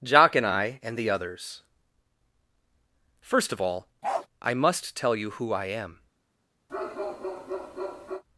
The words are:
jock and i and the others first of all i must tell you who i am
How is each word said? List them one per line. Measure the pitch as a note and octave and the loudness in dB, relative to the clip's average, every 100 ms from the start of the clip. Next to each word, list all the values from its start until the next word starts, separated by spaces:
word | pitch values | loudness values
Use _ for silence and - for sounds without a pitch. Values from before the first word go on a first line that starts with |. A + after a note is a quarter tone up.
jock | B2+ D3 D#3+ | 8 10 10
and | C3+ A2 | 6 2
i | F#2+ G#2+ C3+ | 2 0 -4
and | A2+ A#2 | -8 -2
the | A2 | 0
others | G2 F2 F2+ - - _ _ _ _ _ _ _ _ _ _ _ _ _ _ _ _ | 0 -2 -10 -14 -14 _ _ _ _ _ _ _ _ _ _ _ _ _ _ _ _
first | - B3+ - | 0 2 2
of | G2+ | -2
all | F#2 F2+ - _ - - - _ | -2 -2 -10 _ -4 -4 -8 _
i | - | -2
must | B2 D3+ F#3 - | 2 2 0 -8
tell | - B2 A2 | -2 0 0
you | G#2+ | -4
who | - A#2 | -6 -4
i | G2 F#2+ | -4 -4
am | A2 F#2+ E2 _ _ _ _ _ _ _ F4+ - - - - - F4+ - F#3 - - F#3+ - - F#4+ _ | -6 -8 -14 _ _ _ _ _ _ _ -10 -10 -8 -10 -8 -10 -12 -10 -10 -10 -10 -10 -10 -14 -14 _